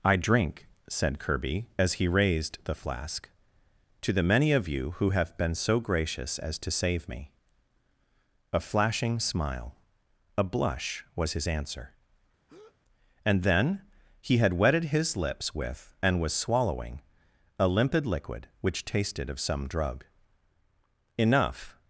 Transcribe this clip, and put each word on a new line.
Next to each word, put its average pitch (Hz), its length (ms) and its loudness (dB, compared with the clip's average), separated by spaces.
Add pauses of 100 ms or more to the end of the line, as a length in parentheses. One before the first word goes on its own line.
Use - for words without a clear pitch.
"I 98 120 6
drink," 92 520 0 (220)
said 71 300 0
Kirby 71 480 -2 (100)
as 92 160 2
he 92 140 0
raised 87 580 2
the 76 100 -2
flask, - 540 -8 (720)
"to - 120 -2
the 90 100 2
many 123 280 4
of 120 160 2
you 69 240 -4
who 98 200 0
have 92 260 0
been 85 160 0
so 110 260 0
gracious 82 600 -4
as 78 200 -6
to - 120 -6
save 87 360 -2
me!" 64 240 -12 (1200)
A 117 80 2
flashing 113 600 0
smile, 65 560 -4 (600)
a 104 60 0
blush 95 640 -4 (100)
was 80 180 -2
his 82 140 -4
answer. 76 460 -6 (1300)
And 98 180 4
then 104 400 4 (360)
he 123 200 4
had 101 140 6
wetted 131 320 4
his 156 300 0
lips 78 400 -4
with, 67 480 -8
and 92 180 4
was 80 120 0
swallowing, 78 680 -2 (580)
a 95 80 6
limpid 127 380 2
liquid 69 440 -6 (120)
which - 240 -2
tasted 98 440 -4
of 65 100 -8
some 71 280 -2
drug. 69 380 -4 (1120)
"Enough!" 113 600 2 (120)